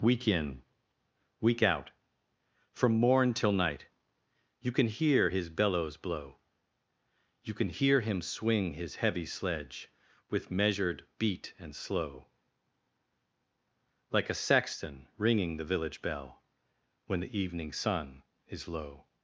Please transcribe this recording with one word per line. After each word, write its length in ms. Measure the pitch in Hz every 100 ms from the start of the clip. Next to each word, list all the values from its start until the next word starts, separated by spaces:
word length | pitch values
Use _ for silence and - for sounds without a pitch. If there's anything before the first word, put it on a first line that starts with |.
Week 260 | 110 123 -
in, 360 | 87 76 67 _ _ _ _ _ _ _ _
week 220 | 113 117
out, 300 | 104 76 - _ _ _ _ _ _ _ _
from 220 | - 120
morn 420 | 113 120 131 127
till 160 | 113 107
night, 340 | 98 87 71 - _ _ _ _ _ _ _
You 120 | 127
can 160 | 123 113
hear 420 | 104 160 131 90
his 220 | 92 85
bellows 480 | 80 104 90 80 76
blow; 400 | 90 80 69 - _ _ _ _ _ _ _ _ _ _
You 100 | 110
can 140 | 107 98
hear 320 | 85 135 139
him 220 | 110 95
swing 540 | - - 113 110 92 73
his 280 | 85 -
heavy 220 | 110 87 80
sledge, 680 | - 92 80 71 - - _ _ _ _
With 200 | 101 -
measured 540 | 90 104 98 90 82 - _
beat 340 | 110 92 - -
and 160 | 82 73
slow, 520 | - 95 76 67 - _ _ _ _ _ _ _ _ _ _ _ _ _ _ _ _ _ _
Like 200 | 107 -
a 40 |
sexton 760 | - - 135 - - 80 69 67 -
ringing 400 | 110 113 87 78
the 120 | 78
village 320 | 90 80 -
bell, 420 | 85 73 67 - _ _ _ _ _ _ -
When 120 | 92
the 180 | 85 107
evening 360 | 92 87 78
sun 500 | - 110 90 71 67 _ _ _
is 220 | 85 90
low. 340 | 82 73 73 _ _